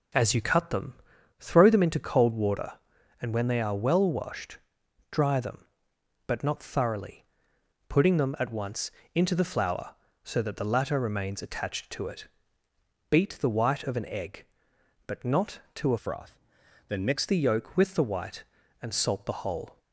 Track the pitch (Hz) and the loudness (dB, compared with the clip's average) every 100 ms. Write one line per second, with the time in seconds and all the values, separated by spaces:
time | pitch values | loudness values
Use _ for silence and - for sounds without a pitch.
0 | _ 147 113 117 - 170 165 104 127 - | _ 0 2 0 2 0 0 -6 -6 -16
1 | _ _ _ _ - 165 208 214 175 147 | _ _ _ _ 4 8 8 8 4 0
2 | - 135 120 113 104 95 92 - _ _ | 0 4 4 2 -2 -2 -6 -12 _ _
3 | _ _ 120 113 123 120 107 101 117 175 | _ _ -4 -2 0 0 -2 -2 2 2
4 | 196 127 - - - - _ _ _ _ | 2 0 -6 -12 -14 -18 _ _ _ _
5 | _ - 143 139 113 - _ _ _ _ | _ 0 2 0 -2 -10 _ _ _ _
6 | _ _ - 120 139 151 - 147 120 107 | _ _ -6 -2 -2 -4 -4 -2 -2 -2
7 | 95 - _ _ _ _ _ _ _ 139 | -8 -16 _ _ _ _ _ _ _ 2
8 | 170 170 135 139 127 110 98 104 - - | 4 2 0 -2 -4 -4 -6 -8 -10 -12
9 | _ 165 180 175 175 120 92 87 - - | _ -2 0 0 0 0 0 -2 -8 -16
10 | _ _ - 123 107 95 107 120 135 143 | _ _ -4 -2 -2 -4 0 0 0 -2
11 | 120 104 95 101 - - 95 - - - | 0 -2 -4 -6 -8 -8 -6 -8 -10 -8
12 | 92 - - _ _ _ _ _ _ _ | -8 -8 -18 _ _ _ _ _ _ _
13 | _ 156 196 - 135 107 120 139 - 120 | _ 2 2 -2 -2 2 0 0 -4 -6
14 | 104 101 85 - _ _ _ _ _ _ | -6 -6 -8 -12 _ _ _ _ _ _
15 | - 104 123 147 214 - _ - 143 117 | -10 -6 0 0 0 -10 _ -4 -2 0
16 | - - - _ _ _ _ _ _ 98 | -4 -8 -12 _ _ _ _ _ _ -2
17 | 98 143 - 190 131 110 - - 196 - | 0 -2 0 2 2 0 0 0 2 2
18 | 120 95 92 - - _ _ _ 117 - | 0 -2 -6 -14 -20 _ _ _ -8 -2
19 | - 98 - 107 101 85 - - _ | -2 -2 -4 -6 -4 -6 -8 -16 _